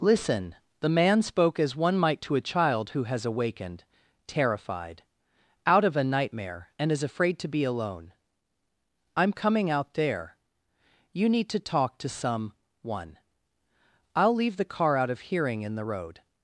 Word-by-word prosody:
"Listen." 115 - +2 0.2
The 155 - 0
man 180 +7 +6
spoke 175 -6 +2
as 145 -4 +1
one 170 +4 +2
might 160 -6 +2
to - - -4
a 135 - +3
child 145 - +1
who 140 - -2
has 125 -1 -4
awakened, 110 -7 -4 0.4
terrified, 85 -1 -3 0.6
out 200 - +7
of 195 -6 +3
a 145 - +3
nightmare 110 -10 -3
and 155 +2 +1
is 150 -1 0
afraid 175 +4 0
to 175 - -6
be 150 -1 -1
alone. 105 -9 -4 1.0
"I'm 180 +4 +4
coming 210 -2 +1
out 145 -1 -1
there. 130 - -2 0.8
You 215 +6 +2
need 230 -1 +1
to 210 - 0
talk 130 -7 -1
to 140 - -5
some 115 -4 -4 0.3
one. 100 -8 -9 1.0
I'll 215 +5 +6
leave 230 -3 0
the 200 - 0
car 155 -6 +1
out 130 -1 +1
of 125 - -5
hearing 145 - -2
in 105 +1 -6
the 110 -1 -6
road." 95 -7 -8
140 Hz, 165 wpm, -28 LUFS, 110-175 Hz, 1.0 s, out